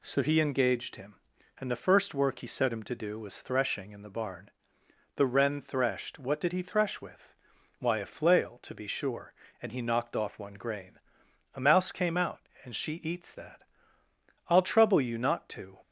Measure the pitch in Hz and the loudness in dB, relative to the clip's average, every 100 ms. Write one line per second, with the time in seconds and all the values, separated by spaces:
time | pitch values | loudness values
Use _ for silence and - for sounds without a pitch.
0 | - - 127 160 151 135 127 123 - - | -2 0 2 2 2 4 4 2 -2 -10
1 | 101 - _ _ _ - 127 123 - 190 | -16 -20 _ _ _ -10 -4 -2 4 4
2 | - 139 139 - 117 - 131 113 107 113 | 4 0 0 0 -6 0 0 0 -6 -6
3 | 104 110 104 - - 127 135 - 98 101 | -4 -6 -6 -8 -2 0 0 -4 -10 -14
4 | 101 104 107 90 98 _ _ _ _ _ | -10 -6 -6 -6 -16 _ _ _ _ _
5 | _ - 135 131 139 143 - 131 123 95 | _ -2 2 4 2 0 -4 -2 -2 -2
6 | - - 131 147 180 180 180 214 208 - | -10 -8 -4 -2 -2 -4 -2 0 0 -4
7 | 98 - - _ _ _ _ _ 123 110 | -12 -16 -20 _ _ _ _ _ 0 0
8 | 98 - 156 180 92 120 - 113 104 - | -2 0 4 4 2 -10 -14 -10 -8 -4
9 | 139 113 - _ - _ 117 123 117 117 | -4 -4 -10 _ -20 _ -8 -4 0 0
10 | - 117 107 - 101 98 117 104 92 - | 0 -4 -4 -6 -12 -8 -6 -6 -8 -20
11 | _ _ _ _ _ - 135 175 - - | _ _ _ _ _ 0 6 6 4 -2
12 | 175 170 165 - _ - 127 117 - 160 | -2 0 -2 -4 _ -18 -8 -6 -6 -6
13 | 151 175 - - 90 - _ _ _ _ | -6 -6 -8 -10 -14 -18 _ _ _ _
14 | _ _ _ _ - 175 180 - 214 180 | _ _ _ _ 4 4 6 4 6 4
15 | 127 117 127 170 - - 98 95 _ | 2 0 0 0 -6 -12 -12 -16 _